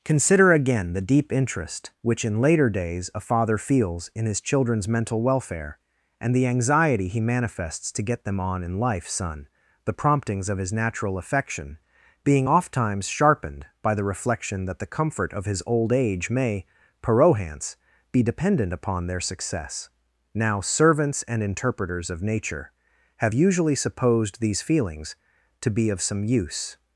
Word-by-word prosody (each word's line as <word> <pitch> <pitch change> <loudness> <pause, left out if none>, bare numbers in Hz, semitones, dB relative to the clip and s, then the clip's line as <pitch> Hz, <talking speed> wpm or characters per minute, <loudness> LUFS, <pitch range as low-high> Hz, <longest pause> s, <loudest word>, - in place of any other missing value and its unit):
Consider 180 +6 +7
again 125 - +3
the 95 - -3
deep 140 +9 +2
interest 130 -1 -3
which 115 0 0
in 110 0 -1
later 145 -2 +6
days 90 -2 -5
a 105 - -6
father 115 0 +1
feels 100 - 0
in 110 +1 -3
his 105 -4 -1
children's 120 -6 0
mental 115 -1 -1
welfare, 105 - -2 0.4
and 120 +2 0
the 130 0 +4
anxiety 125 - +3
he 110 +6 -4
manifests 115 -8 -3
to - - -4
get 120 +3 -4
them 100 -2 -4
on 95 0 -3
in 90 +3 -6
life; 120 -7 -1
son 75 -6 -5 0.4
the - - -2
promptings 110 -10 0
of 100 - -2
his 95 +1 -4
natural 110 -3 -2
affection 90 - -4 0.5
being 140 -2 +4
ofttimes 125 - +1
sharpened 100 - +2 0.2
by 110 - +2
the 105 - -2
reflection 100 -1 -3
that 95 -1 -7
the - - -6
comfort 155 -1 -3
of 105 - -7
his 100 -4 -3
old 115 0 +1
age 105 -9 0
may, 115 -6 -1 0.4
perohance, 80 -8 +3 0.4
be 130 - +4
dependent 120 - 0
upon 90 -1 -5
their 90 0 -4
success. - - -5 0.4
Now 105 -2 0
"servants 155 - +4
and 115 -2 -3
interpreters 100 -4 -3
of 90 -2 -7
nature" 110 +1 -4 0.5
have 115 -1 0
usually 170 +1 +4
supposed 115 -4 0
these 105 -3 0
feelings 95 - -2 0.5
to - - 0
be 110 +1 +1
of 100 -3 -3
some 100 0 -1
use. 115 -3 -2
110 Hz, 160 wpm, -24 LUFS, 95-130 Hz, 0.5 s, Consider